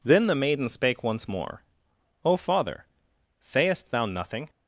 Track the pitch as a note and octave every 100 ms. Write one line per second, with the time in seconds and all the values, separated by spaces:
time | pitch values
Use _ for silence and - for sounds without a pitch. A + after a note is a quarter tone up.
0 | A#2+ F3+ A3+ C#3+ C#3 C#3+ B2 - B2+ B2
1 | A#2 A2 - F#2+ D2 - _ _ _ _
2 | _ _ D#3+ F3+ - F#3+ G#2+ - _ _
3 | _ _ _ _ - C3 F3 F3+ - A#2+
4 | A2+ F2+ F2 A2 D#3 _